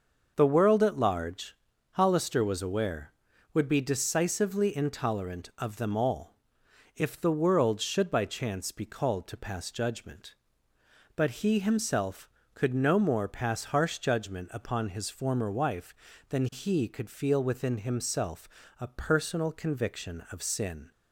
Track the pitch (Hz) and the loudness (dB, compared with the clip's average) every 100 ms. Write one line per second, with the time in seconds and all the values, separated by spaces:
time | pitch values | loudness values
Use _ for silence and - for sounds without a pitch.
0 | _ _ _ - 147 151 196 214 208 143 | _ _ _ 4 6 8 6 6 4 4
1 | 110 87 82 - - _ _ _ _ - | 2 2 -4 -8 -16 _ _ _ _ 2
2 | 190 180 - 131 104 92 92 104 107 78 | 4 4 2 0 2 0 -2 0 -2 -4
3 | 73 _ _ _ _ 160 139 147 131 131 | -10 _ _ _ _ 0 2 0 2 -2
4 | - 165 175 - 202 196 202 143 143 - | 0 0 0 0 -2 2 0 0 -2 0
5 | 120 107 92 90 - - 120 104 110 104 | -2 -2 -4 -8 -10 -8 -8 -4 -2 0
6 | 113 80 - _ _ _ _ _ _ - | 0 -2 -8 _ _ _ _ _ _ -6
7 | 156 - 175 151 170 185 117 104 - - | -4 0 0 2 4 6 4 2 -2 0
8 | 185 127 101 - 120 95 - - 104 - | 2 0 0 -4 -4 -4 -6 -8 -12 -2
9 | 139 95 - - - 92 - - 120 113 | -2 -2 -6 -12 -8 -8 -8 -4 -4 -4
10 | - 73 - _ _ _ _ _ _ _ | -14 -18 -20 _ _ _ _ _ _ _
11 | _ - 151 120 208 214 196 220 - 113 | _ -2 -2 2 2 2 2 0 2 0
12 | 98 - - _ _ - 135 127 139 196 | -2 -6 -20 _ _ -2 0 2 4 4
13 | 190 113 101 - 120 113 - 143 165 - | 4 2 -2 -4 -4 -4 0 0 0 -2
14 | - 117 98 92 90 113 - 117 110 95 | 0 0 -2 -8 -8 -12 -4 -2 -2 -6
15 | 101 - 131 127 107 104 147 90 - - | -10 -6 -2 0 0 0 -2 -4 -10 -20
16 | - - _ 139 131 - 202 175 113 - | -20 -20 _ -2 -2 -2 -2 0 0 -4
17 | 110 - 139 139 127 123 131 117 113 120 | -10 -4 0 2 2 -2 -2 -2 -2 -4
18 | - - 95 80 - - - _ 120 - | -2 -2 -4 -6 -16 -20 -20 _ -10 -8
19 | - 156 - 170 160 - 160 135 110 - | 2 2 2 -4 -4 -4 -4 -2 -2 -4
20 | - 82 - 92 - - 98 80 69 _ | -10 -10 -12 -10 -6 -4 -4 -6 -14 _
21 | _ | _